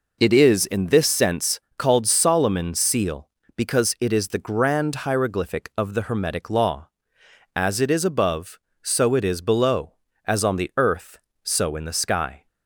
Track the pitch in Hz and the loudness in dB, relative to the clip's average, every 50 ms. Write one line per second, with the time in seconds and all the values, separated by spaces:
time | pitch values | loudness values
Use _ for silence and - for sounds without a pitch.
0 | _ _ _ _ 117 110 117 135 147 135 110 95 - - 98 98 95 85 - 156 | _ _ _ _ 2 4 6 6 8 6 6 4 0 -2 -2 -2 0 4 4 4
1 | 147 - - - 123 92 87 80 - - - - _ _ _ - - 135 123 123 | 4 2 0 0 0 0 0 -2 -4 -4 -6 -6 _ _ _ -4 0 2 2 2
2 | 117 - - - - 170 165 170 143 110 95 90 85 85 85 - - - - 120 | 2 0 0 2 2 2 4 4 2 2 2 0 -2 -2 -4 -2 -2 -2 0 0
3 | 104 87 76 69 - _ _ _ _ _ _ - 117 - - 127 117 - - _ | -2 -2 -4 -8 -12 _ _ _ _ _ _ -6 -4 0 0 0 0 0 -2 _
4 | 123 117 110 107 98 - - 95 - - 107 110 123 139 147 151 151 151 143 135 | -2 0 0 0 0 -2 -6 -8 -6 -4 -2 0 0 2 2 0 -2 -2 -4 -6
5 | - 143 135 131 131 120 101 101 87 - - 80 _ - _ - 107 98 101 113 | -4 -2 0 0 -2 -2 -2 -4 -4 -4 -6 -8 _ -8 _ -6 -6 -4 -4 -6
6 | 101 - 117 104 95 82 80 - - - 107 117 117 98 73 69 78 _ _ _ | -4 -4 -4 -2 -2 -4 -4 -6 -8 -2 0 0 0 0 -2 -6 -12 _ _ _
7 | _ _ _ _ _ _ - _ _ _ _ 92 92 98 101 107 131 127 156 165 | _ _ _ _ _ _ -20 _ _ _ _ -2 -2 -2 0 0 0 0 0 0
8 | 165 190 147 123 101 90 82 80 90 - - _ _ _ _ _ _ - - - | 0 -2 0 0 0 0 0 -4 -8 -14 -20 _ _ _ _ _ _ -6 0 2
9 | 131 120 131 131 104 92 90 87 90 113 110 117 123 131 127 90 73 - _ _ | 2 2 2 2 0 0 -4 -2 0 0 2 2 2 0 0 -2 -4 -8 _ _
10 | _ _ _ _ _ - 110 104 107 104 95 90 92 - _ - 131 107 85 85 | _ _ _ _ _ -2 -2 0 0 0 0 -2 -4 -4 _ 0 0 0 0 -2
11 | - - - _ _ _ _ _ _ - - - 98 80 76 78 80 80 80 - | -8 -20 -20 _ _ _ _ _ _ -6 -2 -2 -2 -2 -4 -6 -8 -6 -6 -6
12 | - - 101 87 78 67 69 - _ _ _ _ _ | -2 -2 -2 -2 -2 -6 -8 -16 _ _ _ _ _